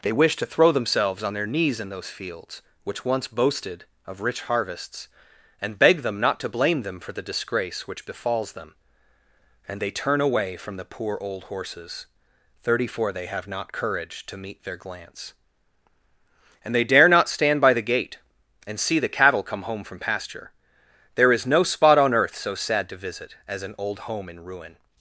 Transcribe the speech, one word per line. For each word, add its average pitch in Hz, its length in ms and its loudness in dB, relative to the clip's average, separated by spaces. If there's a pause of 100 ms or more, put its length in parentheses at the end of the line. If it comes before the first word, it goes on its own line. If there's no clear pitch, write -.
They 110 100 0
wish 151 260 4
to - 80 -2
throw 165 260 6
themselves 107 520 0
on 101 100 -2
their 104 140 -4
knees 139 320 -2
in 101 100 -8
those 95 200 -10
fields, - 520 -14 (220)
which - 220 -8
once 127 220 0
boasted 113 580 -2 (220)
of 95 140 -10
rich 117 200 -2
harvests, - 680 -4 (540)
and 104 160 -8
beg 160 240 6
them 107 180 -4
not 123 200 0
to 127 100 -6
blame 135 360 0
them 92 160 -8
for - 120 -12
the 95 100 -8
disgrace 95 640 -4
which - 200 -12
befalls 113 480 -4
them. 78 220 -16 (920)
And 101 120 -8
they 104 100 -2
turn 143 300 -2
away 110 360 0
from 95 220 -10
the 92 80 -8
poor 107 340 -6
old 95 240 -8
horses; 92 600 -10 (560)
thirty 120 240 2
four 107 240 -2
they 90 160 -8
have 95 200 -6
not 98 280 -8
courage 92 540 -6
to 101 100 -12
meet 95 280 -14
their 92 120 -8
glance. 90 560 -16 (1300)
And 113 120 -6
they 117 100 4
dare 139 240 8
not 175 200 6
stand 147 320 2
by 131 120 8
the 120 80 2
gate 117 380 -2 (480)
and 107 120 -8
see 160 200 0
the 120 100 0
cattle 135 340 4
come 101 200 -6
home 107 220 -6
from - 140 -14
pasture. - 520 -8 (640)
There 123 180 6
is 117 140 0
no 156 160 6
spot 151 340 6
on 139 160 6
earth 110 240 2
so 101 180 -6
sad 98 360 -2
to 95 60 -10
visit 90 400 -10 (100)
as 98 160 -8
an 98 160 -10
old 101 220 -6
home 101 280 -8
in 85 160 -16
ruin. 85 320 -12 (240)